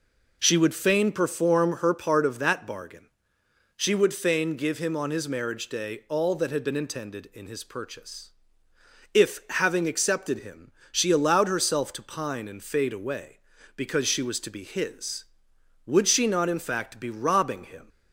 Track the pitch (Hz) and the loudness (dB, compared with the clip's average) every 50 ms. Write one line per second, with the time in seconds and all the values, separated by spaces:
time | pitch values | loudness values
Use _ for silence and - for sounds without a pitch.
0 | _ _ _ _ _ _ _ _ - - 175 170 160 156 - - - 190 196 202 | _ _ _ _ _ _ _ _ 2 2 4 6 4 4 2 2 2 4 4 4
1 | 208 214 202 190 180 156 - - 165 170 170 170 170 175 170 - - 170 175 175 | 2 2 2 0 -2 -2 0 0 2 4 6 6 4 2 2 2 2 2 2 2
2 | - 165 156 151 151 139 120 117 139 156 185 - - - 107 95 90 82 - 82 | 0 2 2 4 4 2 0 0 0 0 0 0 -4 -10 -10 -10 -10 -14 -16 -20
3 | - _ _ _ _ _ _ _ _ _ _ _ _ _ _ - - 185 208 190 | -20 _ _ _ _ _ _ _ _ _ _ _ _ _ _ -4 -2 0 4 4
4 | 202 185 - - - 175 165 160 160 165 156 123 143 151 151 151 165 165 160 151 | 4 2 2 0 0 2 2 2 0 -2 -2 -2 -2 -2 -2 -2 -4 -4 -2 -2
5 | 147 143 151 165 151 143 135 123 120 117 117 113 - - - 113 107 107 110 113 | -2 -2 -4 -4 -4 -4 -4 -4 -4 -4 -6 -6 -8 -8 -8 -6 -6 -6 -8 -10
6 | _ _ 156 156 160 175 185 156 165 135 143 147 123 135 135 143 151 - - 131 | _ _ -2 0 2 0 0 0 -2 -2 -2 -2 -2 -2 -2 -2 -4 -6 -8 -10
7 | 110 104 98 101 - - _ 110 98 95 113 104 - _ - 127 110 - - - | -10 -10 -12 -12 -14 -14 _ -18 -14 -14 -12 -14 -14 _ -12 -12 -12 -12 -16 -18
8 | - - - - - - _ _ _ _ _ _ _ _ _ _ _ _ _ - | -16 -16 -16 -16 -18 -20 _ _ _ _ _ _ _ _ _ _ _ _ _ -20
9 | - _ _ 208 190 - - - _ - - - 185 185 170 180 170 160 - - | -20 _ _ 6 6 6 2 -14 _ -6 -2 0 2 2 2 2 0 -2 -2 -2
10 | - - 190 - - - 131 107 110 104 85 82 85 - _ _ - - - - | 0 0 0 -2 -2 -4 -4 -4 -6 -16 -18 -18 -20 -20 _ _ -20 -6 -2 0
11 | - 180 170 147 147 151 165 185 208 185 190 170 - - 160 147 127 - - - | 4 4 4 4 6 4 4 4 4 2 0 -2 0 0 0 -2 -2 -4 -8 -16
12 | - - - 160 156 147 139 120 107 104 98 101 - - - 147 139 127 113 98 | -16 -12 -8 -6 -6 -4 -6 -6 -8 -10 -12 -14 -12 -2 0 0 0 0 -2 -6
13 | 98 127 143 110 82 - - _ _ _ _ _ - - _ - 131 - - 147 | -6 -6 -6 -6 -10 -14 -20 _ _ _ _ _ -20 -20 _ -8 -8 0 0 0
14 | 127 - - 139 131 123 110 - - 117 101 101 92 - - 190 156 101 - - | 2 2 0 0 -2 -4 -4 -6 -8 -8 -12 -12 -14 -8 -6 -6 -6 -6 -6 -10
15 | - - - - - _ _ _ _ _ _ _ _ _ _ _ _ - 135 190 | -10 -10 -10 -10 -14 _ _ _ _ _ _ _ _ _ _ _ _ 2 4 4
16 | 214 - - - 240 220 190 180 175 170 175 160 - - 123 113 110 - - 110 | 4 6 2 4 4 2 2 2 2 0 0 -2 -2 -2 -4 -4 -4 -6 -12 -10
17 | 123 120 110 110 120 160 180 196 180 127 113 92 87 - - 82 - - _ _ | -8 -8 -8 -2 0 2 4 4 2 2 -4 -8 -10 -16 -18 -18 -18 -20 _ _
18 | _ _ | _ _